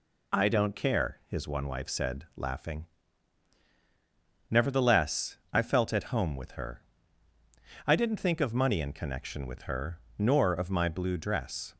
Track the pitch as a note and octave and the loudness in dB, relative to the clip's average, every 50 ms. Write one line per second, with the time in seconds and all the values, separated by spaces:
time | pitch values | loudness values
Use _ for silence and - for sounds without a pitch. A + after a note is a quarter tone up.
0 | _ _ _ _ _ _ - - G2 G#2 G#2 G#2+ G#2 G#2 G#2 - - C3+ B2 F2 | _ _ _ _ _ _ 0 2 4 4 4 4 2 2 -2 -2 0 2 2 2
1 | C2 B1 - _ _ _ - D#2+ C#2+ D2+ C#2+ C#2 C#2 C#2+ C2 B1+ C2+ - - - | 0 0 -4 _ _ _ -6 -6 -4 -2 -4 -4 -2 -4 -4 -6 -6 -6 -4 -2
2 | C#2+ B1+ C2 C#2 D#2+ - _ - D2 C2+ C#2 - - - D2+ D2+ D#2 _ _ _ | -2 -2 -2 -6 -10 -14 _ -6 -6 -4 -4 -6 -6 -8 -8 -8 -10 _ _ _
3 | _ _ _ _ _ _ _ _ _ _ _ _ _ _ _ _ _ _ _ _ | _ _ _ _ _ _ _ _ _ _ _ _ _ _ _ _ _ _ _ _
4 | _ _ _ _ _ _ _ _ _ _ A2+ A#2 A#2+ C#3 B2+ C3+ B2+ A#2+ A2+ F2+ | _ _ _ _ _ _ _ _ _ _ 4 4 4 6 2 4 6 6 6 6
5 | D2+ D2+ - - - - - _ _ _ - A2 A2+ - - B2+ A2+ - A#2 G#2 | 4 2 -2 -6 -6 -8 -12 _ _ _ -2 -2 0 2 2 2 2 2 0 -2
6 | - - - A#2 F#2+ D#2+ C#2 C2+ C2 - - - B1 A#1 B1 - _ _ _ _ | -2 0 0 0 0 0 -2 -4 -8 -10 -8 -8 -8 -8 -8 -14 _ _ _ _
7 | _ _ _ _ _ _ _ _ _ _ _ - _ - - - - - D3+ F3+ | _ _ _ _ _ _ _ _ _ _ _ -20 _ -20 -20 -8 0 2 2 2
8 | A#3+ A3+ A3 - - F3+ E3 - D#3 A#2 A2 B2+ C3 C3 G#2+ E2 C#2+ C#2 - - | 2 -2 -2 0 0 0 2 2 0 0 2 2 2 2 2 2 0 -2 -4 -4
9 | F2 C#2+ C2 B1+ - - - D2+ C2+ B1 B1+ - - - C2+ B1+ C#2 E2 E2+ - | -4 -4 -4 -6 -8 -8 -8 -6 -6 -6 -8 -8 -6 -6 -4 -4 -4 -6 -8 -10
10 | - - - - G#2 A2+ C#3 D3 A2 F#2 F2 E2+ F2+ F2+ F#2+ F2 F2 E2+ E2 F#2 | -16 -16 -4 0 2 2 4 4 4 2 2 0 -2 -2 0 0 0 0 0 -2
11 | F2+ F#2 F2+ F2 - G2+ G#2 D#2 B1 - - - - - - | -2 -2 -2 -2 -2 -2 -2 -4 -4 -6 -10 -12 -12 -12 -14